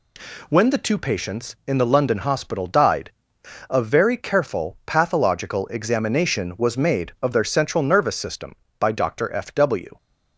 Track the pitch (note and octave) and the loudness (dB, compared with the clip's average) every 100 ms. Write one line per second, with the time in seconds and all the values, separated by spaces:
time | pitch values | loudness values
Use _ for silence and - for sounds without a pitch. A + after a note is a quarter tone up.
0 | _ - - - - D#3+ A#3 C4 - G#3 | _ -20 -18 -18 2 4 4 2 0 -2
1 | - G2 - G#2 - - - C3+ A#2+ C#3 | 0 -2 -4 -8 -10 -14 -2 0 4 4
2 | C#3 G#2 C3 - - G2 F2+ D3 C3 D#2+ | 4 0 0 -4 -4 -6 0 4 4 2
3 | - _ _ _ - - - C3 A2 C#3+ | -4 _ _ _ -20 -20 -2 -2 2 4
4 | G#3 B3 - G3 D3+ F#2 D#2+ - - D#3 | 4 0 0 -2 0 -6 -6 -10 -2 0
5 | E3+ E3 G#2 F2 F#2+ G2+ F#2+ A2+ G#2+ A2+ | 2 2 2 0 -2 -4 -4 -6 -2 -2
6 | A2 C3 F3 - F2 F2 A#2+ B2 D#3+ A2 | 0 0 0 -2 -4 -2 -2 0 0 0
7 | E2+ - B2+ A#2 G#2+ D#3+ D#3 E3+ C#3 G3 | -4 -6 0 0 2 0 0 0 2 2
8 | C3+ - F#2 - C#2+ - _ _ A2 A2 | 0 -6 -10 -10 -14 -18 _ _ -2 0
9 | E2+ - A2+ G2+ - - C#3+ G#2 - - | -4 -2 -6 -6 -6 0 2 2 -6 -20
10 | _ _ _ | _ _ _